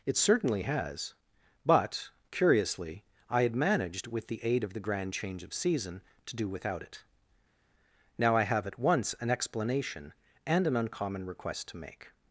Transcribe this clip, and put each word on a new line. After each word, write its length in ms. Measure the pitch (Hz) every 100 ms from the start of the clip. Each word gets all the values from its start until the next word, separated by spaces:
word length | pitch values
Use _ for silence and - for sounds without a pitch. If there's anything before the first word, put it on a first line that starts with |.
"It 140 | - 123
certainly 460 | - 226 139 101
has; 500 | 92 147 76 71 - _ _ _ _ _
but, 460 | 139 156 98 - - _ _
curiously, 720 | - 180 117 92 - 82 90 _ _ _
I 140 | 123
had 120 | 120
managed, 520 | 117 165 196 90 92 -
with 220 | 113 -
the 140 | -
aid 200 | 117 123
of 100 | 104
the 60 | 104
grand 340 | 98 101 95
change 300 | - 98 92
of 100 | 90
season, 480 | - 180 156 95 90 - _
to 100 | -
do 140 | 117 104
without 320 | 95 104 87
it. 220 | - - _ _ _ _ _ _ _ _ _ _ _ -
Now 180 | 117
I 80 | 113
have 240 | 101 110 98
at 100 | 104
once 360 | 131 170 - -
an 100 | 117
explanation 840 | 123 - 117 110 135 127 - 73 - _ _
and 220 | - 170 175
an 80 |
uncommon 520 | 123 117 - 101 98 92
request 420 | 90 - - -
to 80 | 87
make." 340 | 78 - - _ _